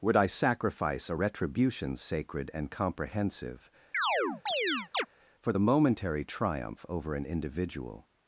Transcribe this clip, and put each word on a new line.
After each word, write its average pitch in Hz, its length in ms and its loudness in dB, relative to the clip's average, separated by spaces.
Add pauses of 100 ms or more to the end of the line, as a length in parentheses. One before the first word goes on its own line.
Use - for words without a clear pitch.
Would 104 140 6
I 101 80 8
sacrifice 95 840 0
a 85 40 0
retribution 82 840 0
sacred 73 580 -4
and 76 160 -4
comprehensive, 87 960 -4 (1700)
for 113 140 0
the 98 80 2
momentary 107 680 4
triumph 67 640 -4
over 78 240 -2
an 71 140 -2
individual? 73 840 -4 (180)